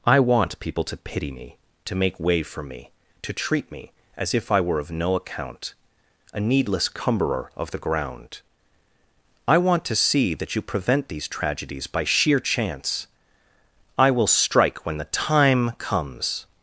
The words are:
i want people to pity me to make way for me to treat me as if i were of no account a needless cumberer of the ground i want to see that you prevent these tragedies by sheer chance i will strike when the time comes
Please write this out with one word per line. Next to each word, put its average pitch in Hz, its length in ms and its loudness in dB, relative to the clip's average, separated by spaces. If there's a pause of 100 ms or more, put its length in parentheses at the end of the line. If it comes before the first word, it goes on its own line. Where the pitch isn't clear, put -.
i 127 140 6
want 120 400 2
people 82 260 -2
to - 120 -8
pity - 340 -6
me 62 260 -14 (280)
to - 80 -8
make 95 260 0
way 85 220 2
for - 220 -8
me 65 280 -14 (300)
to - 120 -8
treat - 380 -4
me - 200 -14 (260)
as 95 160 -2
if 117 180 0
i 101 80 4
were 85 200 2
of 76 120 -6
no 85 240 0
account - 580 -8 (600)
a - 60 -6
needless 107 500 0
cumberer 78 680 0
of - 160 -6
the - 60 -6
ground 69 640 -4 (1040)
i 147 100 6
want 180 280 2
to 113 100 -2
see 113 400 2
that - 200 -6
you 107 60 0
prevent 123 460 0
these 76 200 -8
tragedies 71 600 -4
by 82 160 -2
sheer 143 360 2
chance - 680 -4 (880)
i 135 140 6
will 120 160 2
strike - 580 2
when 78 140 -2
the 73 60 -4
time 131 760 2
comes 69 680 -4 (160)